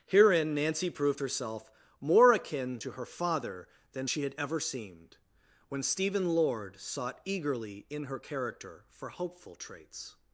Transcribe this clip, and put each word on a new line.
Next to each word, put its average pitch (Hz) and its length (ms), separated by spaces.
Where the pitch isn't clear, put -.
Herein 180 480
Nancy 156 360
proved 143 320
herself 117 520
more 214 300
akin 131 480
to 120 120
her 120 140
father 120 600
than 131 140
she 139 180
had 139 140
ever 151 240
seemed 90 560
when 139 140
Stephen 190 460
Lord 131 500
sought - 460
eagerly 131 640
in 147 160
her 131 140
character 113 720
for - 180
hopeful 156 460
traits. - 640